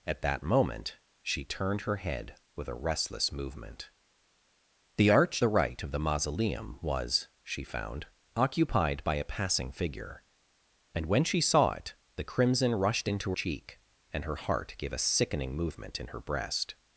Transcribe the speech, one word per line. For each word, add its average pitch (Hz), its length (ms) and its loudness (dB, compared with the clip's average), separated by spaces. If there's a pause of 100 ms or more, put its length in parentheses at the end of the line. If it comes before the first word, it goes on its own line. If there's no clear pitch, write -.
At - 180 -4
that 69 200 -2
moment 76 540 0 (240)
she - 220 -6
turned 98 380 -4
her 104 160 -2
head 64 380 -6 (200)
with 69 120 -6
a 62 60 -6
restless 67 580 -2
movement. 67 600 -8 (1040)
The 104 140 8
arch 143 300 4
the 120 100 4
right 76 340 2
of 71 100 -6
the 73 60 -2
Mausoleum 76 840 -2
was, 65 460 -2 (140)
she - 200 -8
found, 55 440 -8 (280)
occupied 113 680 2
by 76 100 2
a 73 100 -2
passing 90 460 -2
figure. - 540 -6 (680)
And 80 120 -2
when 110 160 4
she 165 180 2
saw 135 320 6
it - 220 -10 (220)
the - 80 -4
crimson 123 500 4
rushed 101 340 2
into 98 240 0
cheek - 480 -4 (340)
and 76 120 -4
her 76 100 -2
heart - 420 -4
gave 67 160 -6
a 64 60 -6
sickening - 580 0
movement 85 420 -4
in 65 100 -8
her - 120 -10
breast. - 540 -4 (220)